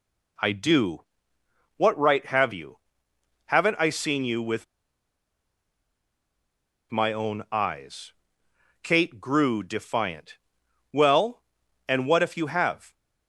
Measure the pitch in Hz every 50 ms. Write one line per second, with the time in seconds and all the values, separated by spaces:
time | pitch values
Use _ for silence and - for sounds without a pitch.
0 | _ _ _ _ _ _ _ - 107 107 101 98 95 151 165 143 110 90 78 -
1 | _ _ _ _ _ _ _ _ _ _ _ _ _ _ _ _ 165 214 180 147
2 | 143 151 143 139 - - 135 131 135 120 101 87 76 67 - _ _ _ _ _
3 | _ _ _ _ _ _ _ _ _ - 147 160 170 214 - - 160 156 147 -
4 | - 156 143 139 131 123 117 117 117 113 113 110 - _ _ _ _ _ _ _
5 | _ _ _ _ _ _ _ _ _ _ _ _ _ _ _ _ _ _ _ _
6 | _ _ _ _ _ _ _ _ _ _ _ _ _ _ _ _ _ _ 117 110
7 | 110 110 107 110 110 110 107 107 - _ 110 107 101 92 78 71 67 67 - -
8 | - - _ _ _ _ _ _ _ _ _ _ _ _ _ _ - - 170 165
9 | 175 175 123 101 - 127 139 151 147 131 117 104 95 87 110 104 - - - 117
10 | 107 95 82 76 _ - - _ _ _ _ _ _ _ _ _ _ _ - 139
11 | 147 143 139 156 202 240 240 _ _ _ _ _ _ _ _ _ _ - 131 131
12 | 131 135 165 170 175 165 - 165 160 139 151 180 170 120 78 - - - _ _
13 | _ _ _ _ _